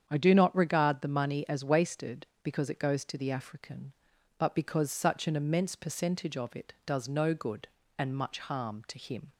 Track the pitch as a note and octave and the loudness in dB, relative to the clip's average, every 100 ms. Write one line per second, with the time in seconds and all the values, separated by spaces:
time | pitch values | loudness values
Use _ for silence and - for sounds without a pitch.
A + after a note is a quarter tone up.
0 | _ D3+ F3+ F#3+ F3+ F#3 E3 E3 D3 C#3 | _ 4 8 8 8 4 4 4 4 2
1 | C#3+ C#3+ C#3+ C#3+ - C#3+ C#3 D#3 F3 - | -2 0 0 -2 -2 -4 4 4 4 -4
2 | C#3 B2+ - _ - D3+ C#3 - D3 C#3 | -10 -10 -16 _ -6 -4 -4 -2 -2 -2
3 | - C#3 C3+ C3 - C#3+ - B2+ C3+ _ | -4 -6 -4 -6 -8 -18 -16 -14 -14 _
4 | _ _ _ _ D#3 - D3+ D#3+ D3 - | _ _ _ _ -2 0 -2 0 0 0
5 | E3+ - - D3+ D3 E3 F#3+ - D#3+ - | 0 0 -2 -2 0 0 0 -6 -10 -4
6 | F3 F3+ E3 C#3+ A#2+ - - - - C#3 | -2 -2 -4 -6 -8 -10 -16 -14 -4 -4
7 | B2 C#3+ D#3 D#3+ A#2+ G#2+ - _ _ - | -2 0 0 0 -4 -6 -12 _ _ -4
8 | C3+ C3+ C3 - - C#3 A#2 G#2+ - B2 | -4 -2 -4 -6 -6 -6 -4 -8 -14 -16
9 | - A#2+ - | -10 -10 -10